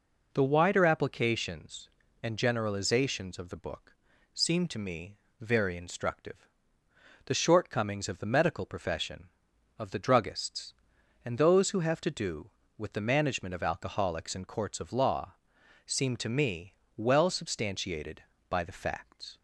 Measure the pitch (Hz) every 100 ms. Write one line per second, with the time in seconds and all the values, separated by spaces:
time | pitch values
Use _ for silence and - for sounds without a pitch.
0 | _ _ _ - 135 151 180 202 170 160
1 | 139 - 117 113 - 80 85 - - _
2 | _ _ 117 107 123 117 110 101 98 117
3 | 135 - 92 - 87 85 76 - _ _
4 | _ _ _ - - 170 170 113 98 82
5 | 90 101 _ _ 110 117 95 87 90 -
6 | 95 - - - _ _ _ _ _ _
7 | - - - 143 - 175 - 123 104 101
8 | 98 92 107 135 170 - 92 92 - 82
9 | - 71 92 _ _ _ _ - 107 104
10 | - 127 85 - - - - _ _ _
11 | _ _ 120 120 156 185 190 196 160 165
12 | 175 - 98 78 78 _ _ - 104 107
13 | 107 143 147 110 92 87 87 82 98 -
14 | 95 80 - 95 92 - 98 - 87 117
15 | 127 71 85 _ _ _ _ - - -
16 | 135 120 117 127 139 85 92 _ _ -
17 | 113 143 180 - 170 - 107 95 98 78
18 | 76 80 - _ _ 90 87 - - -
19 | - _ - -